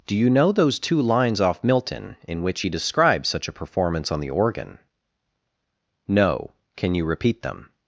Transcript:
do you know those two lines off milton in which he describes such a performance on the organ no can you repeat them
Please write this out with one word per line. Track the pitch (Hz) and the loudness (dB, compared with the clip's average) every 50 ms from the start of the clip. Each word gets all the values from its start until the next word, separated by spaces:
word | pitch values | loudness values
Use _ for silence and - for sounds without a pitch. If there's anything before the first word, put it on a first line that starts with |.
| _ | _
do | - 101 | -2 0
you | 104 117 123 | 2 2 4
know | 127 135 151 185 | 4 4 4 4
those | - - 170 143 120 - | 4 2 2 2 0 -2
two | - - 170 156 | -2 0 0 2
lines | 127 113 113 123 127 120 110 98 | 2 2 2 2 2 0 2 2
off | 98 92 87 - - | 2 2 2 0 0
milton | 120 131 127 - - - 110 101 98 - _ - | 2 2 2 0 -4 -10 -10 -12 -14 -16 _ -10
in | - 85 85 85 | -8 -6 -4 -4
which | 92 92 - | -4 -4 -2
he | - 92 | -4 -4
describes | 82 80 - - - 156 165 160 107 76 69 - | -4 -4 -6 -4 0 2 2 2 2 0 -2 -4
such | - 78 - | -4 -4 -6
a | - - | -8 -10
performance | - - - _ 92 92 85 85 80 73 - | -12 -14 -6 _ -2 0 0 0 -2 -2 -4
on | 78 76 | -4 -4
the | 73 67 | -4 -4
organ | 67 85 107 117 - - 50 50 50 - _ _ _ _ _ _ _ _ _ _ _ _ _ _ _ _ _ _ _ _ _ _ _ _ _ | 0 0 0 0 0 -4 -10 -12 -16 -20 _ _ _ _ _ _ _ _ _ _ _ _ _ _ _ _ _ _ _ _ _ _ _ _ _
no | - 98 101 101 90 71 - - - _ _ _ _ _ | 0 4 4 4 4 2 -2 -6 -12 _ _ _ _ _
can | - - 90 90 | -4 -2 0 0
you | 87 82 | 0 0
repeat | 78 80 - - 120 113 _ - | -2 -2 0 0 -2 -2 _ -8
them | 65 50 50 - _ _ _ _ | -10 -10 -10 -16 _ _ _ _